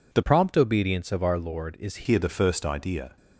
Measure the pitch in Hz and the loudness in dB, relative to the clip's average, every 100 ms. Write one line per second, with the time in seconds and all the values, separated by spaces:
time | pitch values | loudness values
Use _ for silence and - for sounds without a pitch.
0 | _ - - 156 190 170 120 110 95 92 | _ -2 4 4 4 2 2 2 0 -2
1 | - 92 90 87 82 80 80 - 101 - | -4 -2 0 0 -4 -6 -8 -8 -12 -8
2 | - 107 85 - 92 85 76 73 92 85 | 0 2 2 2 0 2 -4 -4 -4 -6
3 | 64 _ _ | -8 _ _